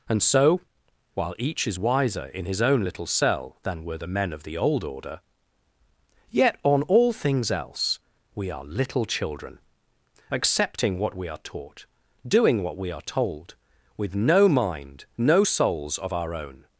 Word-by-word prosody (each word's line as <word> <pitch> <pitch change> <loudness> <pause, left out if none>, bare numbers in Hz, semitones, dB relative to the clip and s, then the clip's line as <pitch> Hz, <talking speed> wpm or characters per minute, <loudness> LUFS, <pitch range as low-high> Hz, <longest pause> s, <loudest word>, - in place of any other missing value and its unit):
And 110 -2 +1
so, 145 - +6 0.5
while - - -4
each 130 +4 -2
is 95 -4 -3
wiser 120 - 0
in 90 +6 -9
his 95 +3 -3
own 130 -1 +4
little 90 -2 -6
cell 65 0 +1
than 85 -4 -6
were 80 -1 -7
the 85 - -9
men 100 -1 -2
of 75 0 -11
the - - -8
old - - +1
order, 65 0 -9 1.1
yet - - +3
on 140 0 +4
all 235 +8 +5
things 135 - -1
else - - -1 0.4
we 95 -2 -5
are 70 -3 -9
little 125 - -2
children, 75 -6 -5 0.7
accepting 95 0 +1
what 105 -2 -2
we 90 -1 -7
are 75 -1 -9
taught, - - -12 0.4
doing 125 - +4
what 90 +1 -6
we 95 -2 -5
are - - -10
told, 75 +3 -4 0.4
with 100 -3 -5
no 165 - +6
mind, 80 - -1
no 160 - +5
souls 75 - +1
of 95 0 -7
our 85 -1 -4
own. 70 -3 -11
95 Hz, 165 wpm, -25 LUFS, 80-135 Hz, 1.1 s, so